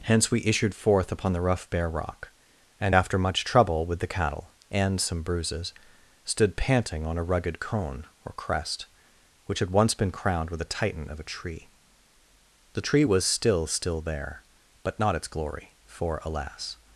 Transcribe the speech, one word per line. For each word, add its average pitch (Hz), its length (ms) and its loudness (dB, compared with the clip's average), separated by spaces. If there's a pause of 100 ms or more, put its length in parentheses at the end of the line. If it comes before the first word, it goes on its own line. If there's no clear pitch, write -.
Hence 110 280 4
we 120 140 0
issued 107 280 2
forth 98 380 4
upon 95 220 -2
the 87 80 0
rough 90 280 0
bare 85 200 0
rock, - 420 -8 (480)
and 98 160 2
after 92 260 4
much 92 240 0
trouble 85 420 4
with 87 140 -2
the - 80 -4
cattle, 76 440 -4 (200)
and 98 300 2
some 85 220 -2
bruises, 85 500 -4 (520)
stood - 320 2
panting 113 480 0
on 82 120 -2
a 85 60 -2
rugged 87 360 0
cone, 73 480 -4 (180)
or - 120 -10
crest, - 500 -4 (600)
which 101 120 -4
had 92 120 0
once 104 240 4
been 95 180 0
crowned 85 380 -2
with 82 100 -8
a - 120 -4
Titan 80 380 -4
of 76 80 -10
a - 100 -12
tree. - 400 -12 (1040)
The - 60 -2
tree 147 240 4
was 98 220 4
still 90 400 2
still 82 360 -4
there, 76 420 -6 (400)
but - 160 -4
not 107 160 2
its - 120 -4
glory; - 460 -8 (100)
for, - 400 -4
alas! - 540 -8 (180)